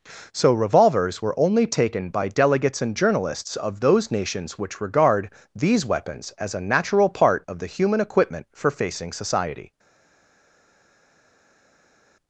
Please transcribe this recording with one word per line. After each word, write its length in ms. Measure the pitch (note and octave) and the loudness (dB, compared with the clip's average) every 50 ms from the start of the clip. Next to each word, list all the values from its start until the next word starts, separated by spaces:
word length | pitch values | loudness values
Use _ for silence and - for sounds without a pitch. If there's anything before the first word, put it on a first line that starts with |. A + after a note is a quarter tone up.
| _ - - - - - - | _ -20 -20 -20 -20 -14 -4
So 180 | - - C#3 | 2 4 4
revolvers 720 | B2 A2 A2 G2+ B2 F3 A3+ A3 C#3+ G2+ F2+ F#2 F2+ - | 4 4 2 4 6 6 6 6 4 2 0 0 -4 -4
were 160 | A2 G#2+ - | -4 -4 0
only 300 | - D3 F3+ G#3 A3+ A#3 | 0 0 2 4 2 0
taken 420 | A3+ - - B2 A2 - G2 F#2 F2+ | 0 2 0 0 0 0 -4 -6 -4
by 200 | - G#2 G2 G2 | -4 -4 -4 -2
delegates 520 | - - C#3 C#3+ C#3 C3+ C3+ C3+ - - | 0 2 2 4 2 2 0 -2 -2 -2
and 140 | C3 A#2 G#2+ | -6 -4 -2
journalists 600 | - F#3 A3 G#3+ C3 F#2+ E2 D2+ - - - - | 0 0 0 2 0 -2 -4 -6 -8 -10 -10 -10
of 240 | - - G#2+ G2+ G#2 | -6 -6 -6 -6 0
those 300 | A#2+ C3+ F3+ A3+ A3 - | 2 4 4 4 2 0
nations 460 | A#2 G#2 F#2 - - G2 F2 D#2 - | -4 -4 -4 -4 -6 -8 -8 -10 -8
which 220 | - G#2 - - - | -10 -10 -10 -8 -10
regard 500 | G#2 F#2+ G#2+ C#3+ D#3 C3+ G#2+ G2+ F#2+ - _ - _ _ _ | -10 -2 2 2 4 4 4 2 -2 -6 _ -20 _ _ _
these 320 | G2+ C3+ F#3 A#3+ A3+ D3 | -2 0 2 2 0 0
weapons 460 | G#2+ F#2 D2+ - - D2 A#1 - - - | -2 -2 -2 -2 -8 -12 -12 -14 -18 -12
as 180 | - G#2 G2 - | -10 -10 -8 -6
a 60 | F#2+ | -6
natural 480 | F2+ G2 A#2+ D3 - - G#3 G3+ G3+ F#3 | -2 0 0 0 0 2 2 2 2 2
part 340 | - - E3 A#2+ F#2+ - _ - | 4 4 4 4 4 2 _ -10
of 100 | F#2 E2+ | -10 -10
the 80 | F2+ | -10
human 320 | F2 - - F#3 G3+ G#3+ A3 | -10 -2 -2 0 0 0 -2
equipment 480 | G3+ G#3 - F#3+ F3+ - E2 E2 - _ _ | -4 0 2 2 2 2 -2 -14 -14 _ _
for 180 | - - D3 | -2 -2 -2
facing 400 | C#3 - A2+ F2 - - E2+ F2 | -2 -2 -6 -6 -6 -8 -10 -10
society. 640 | - - - - - G2 F2+ E2 C#2+ B1+ - - _ _ _ _ _ _ _ _ _ _ _ _ _ _ _ _ _ _ _ _ _ _ _ _ _ _ _ _ _ _ _ _ _ _ _ _ _ _ _ _ _ _ _ _ _ _ _ _ _ _ _ | -10 -10 -6 -4 -2 -2 -2 -4 -8 -10 -16 -20 _ _ _ _ _ _ _ _ _ _ _ _ _ _ _ _ _ _ _ _ _ _ _ _ _ _ _ _ _ _ _ _ _ _ _ _ _ _ _ _ _ _ _ _ _ _ _ _ _ _ _